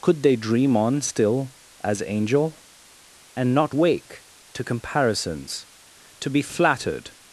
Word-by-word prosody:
Could 175 -5 +2
they 140 -3 +6
dream 120 +3 +2
on 115 +7 +2
still, 130 0 0 0.3
as 105 -1 -1
angel, 140 +10 0 0.7
and 125 0 +1
not 150 -1 +2
wake 165 +5 +1 0.3
to - - -6
comparisons, 110 - -2 0.5
to - - -3
be 145 +1 +2
flattered! 150 -2 0
130 Hz, 125 wpm, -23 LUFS, 110-145 Hz, 0.7 s, they